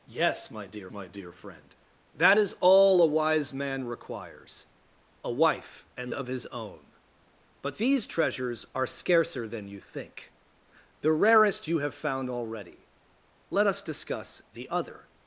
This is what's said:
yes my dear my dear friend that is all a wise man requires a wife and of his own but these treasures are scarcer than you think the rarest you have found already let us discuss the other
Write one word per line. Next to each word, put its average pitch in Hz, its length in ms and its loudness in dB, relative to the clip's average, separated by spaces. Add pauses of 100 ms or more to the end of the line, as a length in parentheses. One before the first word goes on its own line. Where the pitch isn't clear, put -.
yes 143 460 -2
my 107 160 -8
dear 95 240 -10
my 98 160 -10
dear 90 240 -12
friend - 440 -18 (380)
that 185 240 4
is 208 240 0
all 190 400 8
a 165 60 8
wise 151 460 0
man 135 320 -4
requires 92 800 -10 (560)
a 127 80 -4
wife 160 560 0 (100)
and 123 180 -6
of 123 140 -6
his 127 200 -4
own 101 460 -12 (680)
but 139 160 -6
these 254 300 2
treasures 127 580 -2 (100)
are 131 120 0
scarcer 156 600 2
than 104 200 -8
you 98 140 -12
think - 520 -14 (680)
the 156 120 2
rarest 214 540 4
you 160 120 0
have 139 160 -4
found 135 340 -4
already 113 600 -8 (600)
let 202 180 4
us 196 140 2
discuss - 640 -2 (100)
the 123 160 -10
other 156 400 -4 (180)